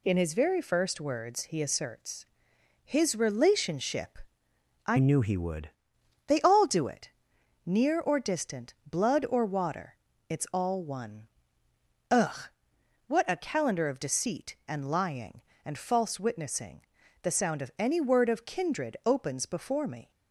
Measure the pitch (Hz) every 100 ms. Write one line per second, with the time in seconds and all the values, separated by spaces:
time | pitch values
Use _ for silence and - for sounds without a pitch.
0 | - 180 175 170 320 370 - 175 185 -
1 | 147 120 117 120 - 160 143 - 135 113
2 | - - - _ _ _ _ _ _ 294
3 | 330 214 226 208 339 415 - 143 - 117
4 | - - - _ _ _ _ _ - 170
5 | 135 143 104 95 85 78 78 _ _ _
6 | _ _ - 311 349 415 381 185 120 -
7 | - _ _ _ _ _ - 196 269 330
8 | - 294 240 175 - 131 120 _ - 165
9 | 220 294 277 247 220 190 175 - - _
10 | _ _ _ 156 - 185 185 190 160 135
11 | 113 107 110 _ _ _ _ _ _ _
12 | _ 240 190 - - _ _ _ _ _
13 | _ 320 - 175 - 302 294 175 151 127
14 | 143 - 170 151 - - - 151 135 165
15 | 190 135 110 - _ _ - 147 - 240
16 | 220 - 214 165 147 - 101 73 _ _
17 | _ _ 180 - 180 151 131 - 226 349
18 | 254 254 240 226 - - 359 247 117 -
19 | 226 269 151 131 - 170 - 277 269 120
20 | - _ _